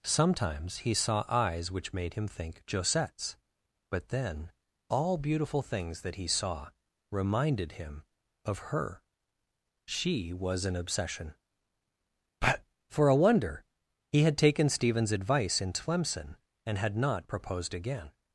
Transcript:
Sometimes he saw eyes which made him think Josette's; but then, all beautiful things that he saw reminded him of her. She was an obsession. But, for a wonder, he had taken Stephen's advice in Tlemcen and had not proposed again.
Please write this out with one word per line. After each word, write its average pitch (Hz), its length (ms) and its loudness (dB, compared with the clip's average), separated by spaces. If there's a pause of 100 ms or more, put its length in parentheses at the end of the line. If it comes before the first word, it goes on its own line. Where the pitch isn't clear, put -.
Sometimes 90 760 0
he 117 140 0
saw 107 360 0
eyes 90 420 0
which 95 220 -6
made 87 220 -4
him 107 120 -2
think - 380 -8
Josette's; - 720 -2 (520)
but 92 200 -4
then, 87 420 -4 (380)
all 165 280 2
beautiful 147 440 0
things 87 400 -4
that 87 140 -6
he 92 120 -6
saw 85 440 -2 (400)
reminded 101 640 0
him 76 300 -10 (420)
of 104 140 -2
her. 85 420 -6 (840)
She 104 480 -2
was 92 320 0
an 90 100 0
obsession. 85 600 -4 (1040)
But, - 240 2 (240)
for 151 200 4
a 135 80 8
wonder, 151 480 4 (480)
he 147 120 6
had 156 140 4
taken 151 320 6
Stephen's 113 420 2
advice 104 500 0
in - 120 -2
Tlemcen 147 640 -2 (280)
and 107 140 -2
had 104 180 -2
not 120 340 -2
proposed 90 460 -4
again. 90 380 -6 (220)